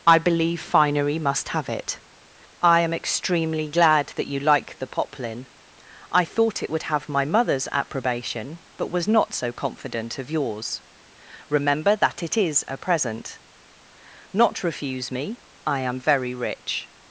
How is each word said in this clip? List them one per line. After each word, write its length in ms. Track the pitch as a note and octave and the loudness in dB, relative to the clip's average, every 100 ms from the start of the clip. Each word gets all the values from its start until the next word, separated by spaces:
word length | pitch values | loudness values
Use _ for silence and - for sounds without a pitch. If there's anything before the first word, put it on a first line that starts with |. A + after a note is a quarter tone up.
| - | 8
I 100 | E3 | 6
believe 440 | D#3+ E3+ E3 E3+ | 6 2 2 -2
finery 580 | - E3 D3 D3 C#3+ D#3+ | 2 4 4 2 0 0
must 300 | C#3+ C3+ - | -2 -2 -4
have 200 | D#3+ C3 | -4 -4
it. 300 | A2+ - - - - - - - - | -6 -6 -10 -14 -20 -20 -20 -20 2
I 220 | F3 E3+ | 4 6
am 120 | E3+ | 4
extremely 760 | E3 - - - F3 D#3+ D#3 D#3 | -2 -4 -4 0 0 0 -2 -2
glad 440 | D#3 E3 D#3 C#3+ | 4 6 6 2
that 120 | - C#3+ | -6 -4
you 120 | C#3+ | 0
like 400 | D3 D3 A2 - | 2 2 2 -10
the 80 | C3 | -6
poplin. 600 | - C#3 - A#2+ A2+ C3+ - - - - - - | -4 -6 -6 -8 -8 -12 -20 -20 -20 -20 -20 -2
I 140 | F3+ | 0
thought 380 | F3 - A3+ - | 0 2 0 0
it 80 | - | -4
would 120 | D#3 | -4
have 240 | - D3+ - | -2 -4 -2
my 160 | C#3+ | -2
mother's 440 | C#3 G3+ A3 C#3 - | 0 0 2 -2 -2
approbation, 880 | C#3+ - C3+ B2+ B2 A#2 A#2 A#2+ E3 - - | -4 -4 -4 -4 -4 -6 -8 -8 -12 -18 -8
but 120 | - | -4
was 180 | F3 F3 | -2 2
not 280 | A3+ - | 2 2
so 160 | - A#2+ | -2 -6
confident 680 | - C3 B2 C3 A#2 A#2 - | -2 -6 -4 -6 -6 -6 -8
of 140 | B2+ | -4
yours. 500 | D#3 C3 G#2+ A2+ - - - - - - - - | -2 -2 -4 -8 -10 -12 -20 -20 -20 -20 -20 -2
Remember 460 | D3 C#3+ D3 E3 | 0 2 2 2
that 280 | G#3+ B2+ - | 2 0 -2
it 120 | D#3+ | -2
is 300 | A3+ F3+ C#3+ - | 0 2 0 -2
a 100 | C3+ | -6
present. 600 | - E3+ A#2+ A2 - - - - - - - - - - - | 0 0 0 -6 -10 -16 -20 -20 -20 -20 -20 -20 -20 -20 -6
not 300 | G3 A#3 - | 2 2 2
refuse 480 | F3 - C#3+ C3 B2 | -4 -4 -6 -6 -4
me. 320 | B2+ D#3 A#3 - - - | -4 -4 -8 -14 -6 -2
I 140 | C#3 | 0
am 180 | C3 B2+ | -2 -2
very 340 | D#3 C#3 B2 | 0 2 0
rich. 560 | B2 A2+ - - - - - - | -4 -4 -4 -6 -8 -10 -20 -20